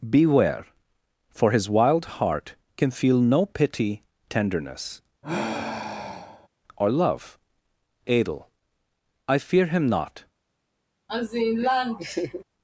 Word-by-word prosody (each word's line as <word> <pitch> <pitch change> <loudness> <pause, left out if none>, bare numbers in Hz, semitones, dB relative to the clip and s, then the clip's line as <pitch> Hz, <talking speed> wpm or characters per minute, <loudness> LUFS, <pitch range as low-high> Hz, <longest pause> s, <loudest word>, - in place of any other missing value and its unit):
Beware! 140 +5 +4 0.6
for - - +2
his 105 -4 +2
wild 120 +10 +3
heart - - -2 0.2
can 145 - +1
feel 130 0 +3
no 130 +10 +5
pity, 120 - -1 0.3
tenderness, 85 - -4 1.7
or - - +2
love. - - -1 0.7
Adel. 120 -2 0 0.8
I 135 +1 +4
fear 185 +4 +3
him 165 -4 +1
not. 105 -8 -2
125 Hz, 80 wpm, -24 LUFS, 110-150 Hz, 1.7 s, no